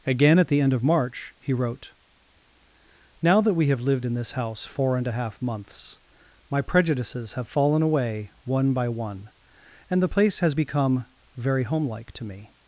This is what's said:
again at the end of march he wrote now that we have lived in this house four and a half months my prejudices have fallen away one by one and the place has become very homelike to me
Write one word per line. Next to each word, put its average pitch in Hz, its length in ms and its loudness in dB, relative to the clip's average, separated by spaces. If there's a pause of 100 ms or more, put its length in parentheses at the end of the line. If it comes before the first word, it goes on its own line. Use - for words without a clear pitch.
again 143 340 6
at 175 80 4
the 143 140 2
end 135 120 4
of 120 100 0
march 135 560 0
he - 140 -4
wrote 120 400 -4 (1300)
now 175 180 6
that 208 140 2
we 165 140 2
have 135 140 2
lived 131 220 2
in 120 120 -2
this 120 160 -4
house 113 340 -6
four 131 320 0
and 123 100 -2
a 120 40 -2
half 113 300 -6
months - 580 -8 (500)
my 139 120 0
prejudices 131 720 0
have 123 140 -6
fallen 147 360 2
away 120 480 -2 (120)
one 135 300 2
by 123 160 0
one 107 400 -8 (640)
and 185 100 2
the 185 80 0
place 202 300 2
has 160 160 0
become 135 540 0 (300)
very 131 280 -2
homelike 120 480 -4
to - 120 -10
me 101 280 -14 (160)